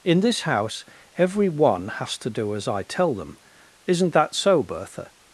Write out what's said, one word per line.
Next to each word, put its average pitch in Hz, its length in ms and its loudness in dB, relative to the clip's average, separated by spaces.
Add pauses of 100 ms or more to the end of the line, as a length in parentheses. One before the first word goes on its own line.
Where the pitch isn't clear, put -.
In 175 180 4
this 226 200 0
house 110 420 -2 (320)
every 190 320 2
one 131 420 2
has - 320 -8
to 127 100 -6
do 107 260 -4
as 101 100 -6
I 101 160 -2
tell 170 320 -2
them; 76 240 -10 (480)
isn't 180 280 2
that 156 200 4
so, 180 280 4
Bertha?" 87 500 -10 (220)